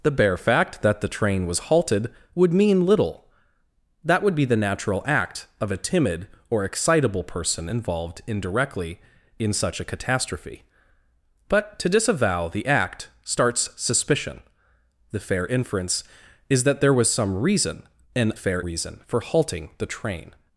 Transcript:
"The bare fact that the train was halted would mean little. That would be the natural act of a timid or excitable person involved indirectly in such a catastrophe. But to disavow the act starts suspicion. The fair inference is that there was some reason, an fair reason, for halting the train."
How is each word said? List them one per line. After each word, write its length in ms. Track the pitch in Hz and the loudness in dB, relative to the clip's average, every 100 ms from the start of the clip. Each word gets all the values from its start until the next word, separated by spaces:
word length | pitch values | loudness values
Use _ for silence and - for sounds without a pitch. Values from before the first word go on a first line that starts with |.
"The 80 | 151 | 0
bare 260 | 139 104 87 | 2 2 2
fact 440 | - 131 180 - | 2 2 2 0
that 200 | 107 104 | 0 0
the 60 | 101 | -4
train 380 | - 104 95 | -2 0 0
was 220 | 87 87 - | -2 -4 2
halted 440 | 160 - 104 113 - _ | 2 4 -2 -2 -10 _
would 200 | - 180 | 2 4
mean 320 | 180 208 190 | 6 6 4
little. 420 | 175 202 87 - _ _ _ _ _ _ _ _ | 4 4 2 -4 _ _ _ _ _ _ _ _
That 200 | 156 175 | 0 2
would 100 | 202 | 2
be 120 | 156 | 2
the 180 | 131 113 | 2 2
natural 400 | 101 98 - 98 | 0 -2 -2 -2
act 400 | - 143 90 - - _ | 0 0 -2 -8 -18 _
of 120 | 107 | -6
a 60 | 95 | -4
timid 500 | - 180 120 82 98 - _ | -2 0 0 -2 -8 -18 _
or 160 | 110 | -2
excitable 580 | 98 - - 165 127 98 | -2 -2 2 2 2 -2
person 460 | 85 90 80 - 85 | -6 -6 -4 -4 -4
involved 520 | 117 107 85 82 - | -4 -2 -4 -6 -10
indirectly 760 | - 104 92 104 139 - 82 87 - _ _ _ | -6 -6 -2 -2 -2 -4 -8 -10 -20 _ _ _
in 160 | 107 | -2
such 260 | 101 92 - | 0 -2 -4
a 60 | |
catastrophe. 800 | 85 - - 127 - - - - _ _ _ _ _ _ _ _ _ | -8 -6 -2 -2 -4 -8 -12 -18 _ _ _ _ _ _ _ _ _
But 280 | 202 208 - | 0 0 -4
to 100 | 180 | 0
disavow 580 | 208 226 170 107 90 85 | 2 2 2 2 0 -2
the 180 | 98 | -4
act 440 | 127 139 90 - - _ | 0 0 0 -6 -18 _
starts 460 | - - 123 120 - - | -6 0 2 2 -6 -6
suspicion. 680 | - - - 143 - 67 _ _ _ _ _ _ _ | -2 -2 0 -2 -2 -12 _ _ _ _ _ _ _
The 80 | 101 | -8
fair 260 | - 92 90 | -2 -2 0
inference 580 | 127 120 95 90 - - - - _ _ | -2 -2 -4 -2 -6 -6 -20 -20 _ _
is 160 | 135 | 2
that 160 | 131 139 | 2 4
there 140 | 139 | 4
was 180 | 127 113 | 4 2
some 240 | - 101 92 | 2 0 0
reason, 480 | 147 202 - 78 - _ _ 127 | 2 2 0 -6 -18 _ _ 0
an 160 | 110 | 0
fair 260 | - 101 90 | 0 -2 -2
reason, 400 | 90 85 85 - - | -4 -6 -8 -12 -4
for 140 | 120 | -4
halting 500 | - 165 151 85 78 _ | 0 0 0 -6 -10 _
the 100 | 107 | -8
train." 460 | - 113 87 - - _ | -6 -8 -8 -12 -20 _